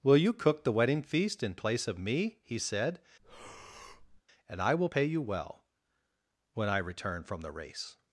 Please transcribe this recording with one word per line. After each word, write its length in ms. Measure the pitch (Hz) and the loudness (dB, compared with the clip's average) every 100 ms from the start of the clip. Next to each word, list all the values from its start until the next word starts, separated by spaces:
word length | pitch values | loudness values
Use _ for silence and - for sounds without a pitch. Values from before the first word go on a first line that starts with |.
'Will 140 | 135 143 | 8 8
you 160 | 190 | 6
cook 300 | 233 151 151 | 4 2 2
the 80 | 131 | 0
wedding 320 | 110 120 151 | 4 4 2
feast 400 | - 156 202 - | 0 0 0 -2
in 100 | 107 | -6
place 340 | 90 107 120 - | -2 -2 -2 -2
of 120 | 90 | -4
me?' 400 | 95 139 220 - | -2 -2 -2 -6
he 160 | _ 113 | _ -6
said, 420 | - 101 131 175 _ - - - - - - - - - - - _ _ - | -2 -2 -2 -4 _ -20 -20 -20 -18 -18 -20 -20 -20 -20 -20 -20 _ _ -14
'and 140 | 92 | -2
I 120 | 98 | 2
will 140 | 165 | 2
pay 200 | 175 139 | 2 2
you 160 | 147 160 | 0 0
well 420 | 120 92 76 - _ _ _ _ _ _ _ _ _ | -2 -4 -4 -12 _ _ _ _ _ _ _ _ _
when 160 | - 104 | -4 0
I 80 | 98 | 0
return 460 | 90 87 101 87 | -2 -6 -6 -6
from 180 | 80 90 | -6 -8
the 100 | 80 | -8
race. 460 | 78 76 - - - _ | -10 -12 -12 -14 -16 _